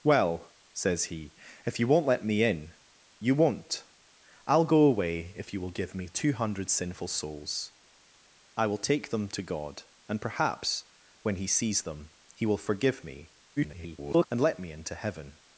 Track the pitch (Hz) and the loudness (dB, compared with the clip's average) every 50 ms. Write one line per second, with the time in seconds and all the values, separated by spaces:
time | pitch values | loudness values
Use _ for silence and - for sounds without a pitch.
0 | _ 147 147 131 101 85 85 82 - - _ _ _ _ _ - - 95 87 82 | _ 6 6 6 6 4 2 -2 -6 -14 _ _ _ _ _ -2 0 0 2 2
1 | - - 85 80 78 73 - - - - - - - 120 - - 117 120 143 170 | -2 -4 -6 -10 -10 -12 -16 -20 -20 -20 -20 -6 -6 -6 -2 0 4 4 4 4
2 | 156 139 127 - 95 110 107 104 113 117 92 78 76 82 - - - _ _ _ | 6 2 2 2 2 0 2 4 4 2 2 -2 -6 -14 -18 -20 -20 _ _ _
3 | _ _ _ _ 104 123 135 147 165 147 104 - 82 - - - - - _ _ | _ _ _ _ 0 2 4 6 4 4 4 -2 -6 -6 -8 -8 -8 -20 _ _
4 | _ _ _ _ _ - - - - - 139 160 165 147 160 151 151 143 123 101 | _ _ _ _ _ -20 -20 -12 0 2 4 4 6 6 8 8 8 8 6 4
5 | 90 85 85 82 85 90 92 - - - - 98 90 92 87 - 95 85 - 95 | 0 0 0 -2 -6 -8 -10 -10 -10 -6 -6 -4 -4 -4 -4 -4 -6 -4 -4 -8
6 | 90 85 - - - 147 135 - 117 107 101 95 95 - - - 90 87 87 - | -8 -6 -6 -2 0 0 0 0 -2 -2 -2 -4 -2 -2 -2 -2 -2 -4 -6 -8
7 | - 87 - - - 78 76 73 73 76 - - - - - - _ _ _ _ | -8 -6 -6 -6 -6 -6 -8 -10 -8 -8 -8 -8 -8 -10 -16 -20 _ _ _ _
8 | _ _ _ _ _ _ _ _ _ _ _ - 113 104 101 104 - - 143 147 | _ _ _ _ _ _ _ _ _ _ _ -2 0 0 0 -2 0 0 0 0
9 | - - - 110 104 98 - - 92 82 90 78 76 73 69 - - _ _ _ | 0 -4 -4 -4 -2 -4 -6 -8 -6 -6 -6 -6 -6 -8 -10 -14 -18 _ _ _
10 | _ - 107 107 - 113 - - 160 123 - - - - - - - - _ _ | _ -6 -6 -4 -4 -4 -2 0 0 0 -2 -4 -4 -6 -6 -6 -8 -14 _ _
11 | _ _ _ _ _ 110 98 92 95 92 - - 120 113 101 - - 85 78 76 | _ _ _ _ _ -2 -2 -2 -2 -2 0 0 0 0 0 -2 -2 -4 -10 -10
12 | 78 80 _ _ _ _ - - 117 107 104 98 - - 104 95 - 135 127 - | -12 -16 _ _ _ _ -6 -2 0 0 0 0 0 -2 0 2 2 0 0 0
13 | - 80 65 69 78 - _ _ _ _ _ 143 147 151 - 90 85 85 82 - | -12 -14 -14 -14 -18 -20 _ _ _ _ _ -2 -2 -2 -4 -12 -12 -12 -10 -10
14 | 143 - - 165 170 _ 123 117 135 160 - - 92 85 78 78 80 - - - | -6 2 2 2 4 _ 0 2 2 0 0 -2 -10 -10 -10 -10 -10 -10 -10 -6
15 | - 107 90 80 73 71 71 - _ _ _ | -6 -6 -6 -6 -14 -14 -18 -20 _ _ _